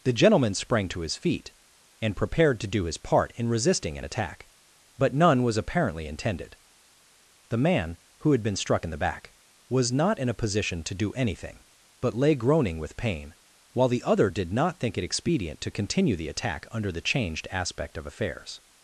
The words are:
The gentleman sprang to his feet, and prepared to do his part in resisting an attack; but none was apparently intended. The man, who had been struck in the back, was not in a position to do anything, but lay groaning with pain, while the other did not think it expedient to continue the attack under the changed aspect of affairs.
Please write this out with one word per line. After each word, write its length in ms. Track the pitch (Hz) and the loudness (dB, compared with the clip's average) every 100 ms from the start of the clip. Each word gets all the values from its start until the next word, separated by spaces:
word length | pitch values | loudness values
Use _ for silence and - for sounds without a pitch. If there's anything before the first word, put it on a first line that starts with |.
The 100 | 131 | 0
gentleman 420 | 117 185 196 117 | 6 6 8 4
sprang 320 | 95 - 117 95 | 0 0 0 0
to 120 | 90 | -4
his 140 | 80 | -6
feet, 380 | - 175 113 - _ _ _ _ _ | -2 -2 -2 -6 _ _ _ _ _
and 140 | 110 | -4
prepared 440 | - 104 - 160 120 | -2 -2 4 4 2
to 80 | 104 | -2
do 180 | 104 | 0
his 120 | 82 - | 0 -4
part 340 | - 147 80 | 2 2 2
in 140 | - 117 | -2 -2
resisting 500 | 117 131 190 92 69 | 2 2 0 -2 -8
an 60 | |
attack; 440 | 73 - 87 - - _ _ _ _ - | -6 -4 -6 -8 -20 _ _ _ _ -2
but 160 | 135 | 0
none 300 | 131 175 127 | 4 4 6
was 140 | 120 107 | 2 0
apparently 500 | - 175 131 80 78 | -2 -2 -2 -2 -8
intended. 480 | 76 117 82 - - _ _ _ _ _ _ _ _ _ | -4 -4 -4 -8 -18 _ _ _ _ _ _ _ _ _
The 80 | 117 | 0
man, 400 | 156 160 82 85 _ _ | 2 2 0 -8 _ _
who 120 | 151 | 2
had 100 | 131 | 2
been 140 | 107 | 2
struck 320 | 95 - 110 | -2 0 0
in 60 | 85 | 0
the 80 | 78 | -2
back, 340 | 87 - - _ _ _ _ | -2 -4 -14 _ _ _ _
was 200 | 127 120 | 0 2
not 280 | 131 175 220 | 0 0 0
in 100 | 123 | -2
a 60 | |
position 480 | 107 110 101 95 87 | -2 -2 0 -2 -4
to 100 | 80 | -8
do 200 | 92 104 | -4 -4
anything, 520 | 123 120 82 78 - _ _ _ _ | 0 -2 -2 -12 -16 _ _ _ _
but 120 | 123 | -4
lay 220 | 107 143 | 2 2
groaning 420 | 147 113 160 110 80 | 4 2 4 2 -2
with 180 | 78 | -8
pain, 380 | - 117 80 73 - _ _ _ | -4 -4 -4 -10 -20 _ _ _
while 160 | 120 127 | 0 2
the 140 | 123 | 2
other 260 | 151 202 107 | 2 4 4
did 240 | 85 85 | 2 -2
not 300 | 107 175 - | 0 -2 -2
think 160 | 117 98 | -4 -4
it 60 | |
expedient 580 | 90 - - 170 80 69 | -4 -4 -2 -2 -2 -6
to 100 | 107 | -8
continue 460 | - 101 - 185 87 | -6 -2 0 2 0
the 100 | 76 | -4
attack 400 | - 120 73 - | -6 -6 -6 -8
under 200 | 113 101 | -6 -4
the 100 | 82 | -4
changed 460 | - 143 95 78 - | -2 -2 -2 -6 -6
aspect 480 | 95 87 - 73 82 | -4 -4 -6 -10 -10
of 80 | |
affairs. 540 | 73 - 101 60 - - _ _ | -12 -6 -6 -6 -14 -18 _ _